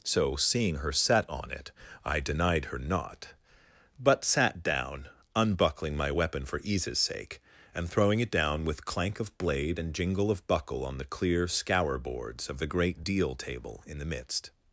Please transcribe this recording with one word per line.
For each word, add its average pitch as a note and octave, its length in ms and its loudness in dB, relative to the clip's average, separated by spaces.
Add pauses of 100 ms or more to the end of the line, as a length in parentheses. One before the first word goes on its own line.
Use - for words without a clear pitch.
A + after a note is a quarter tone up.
So, C#2+ 320 2
seeing G#2 420 2
her D2 140 -2
set - 380 4
on - 220 -8
it, - 200 -10 (320)
I D2+ 160 0
denied D2+ 460 2
her - 140 -6
not; - 540 -4 (680)
but C3+ 260 4
sat A#2 380 2
down, C#2 460 -4 (260)
unbuckling E2+ 600 2
my C#2+ 160 0
weapon C#2+ 340 0
for D2 180 -4
ease's F#2 360 0
sake, - 420 -2 (320)
and F2 160 -2
throwing G#2 300 4
it A#2+ 120 0
down D#2 340 2
with - 200 -2
clank - 340 -2
of - 180 -6
blade D#2 420 0
and E2 140 -4
jingle F#2+ 380 2
of G2 160 -2
buckle C2 380 0
on C2+ 120 -6
the C2+ 80 -6
clear F2 420 2
scour F2 500 0
boards B1 520 -8
of C#2 80 -8
the D2 100 -2
great F2 380 0
deal F2 320 0
table A#1 500 -10
in D2+ 140 -10
the C#2+ 60 -6
midst. C#2+ 460 -6 (220)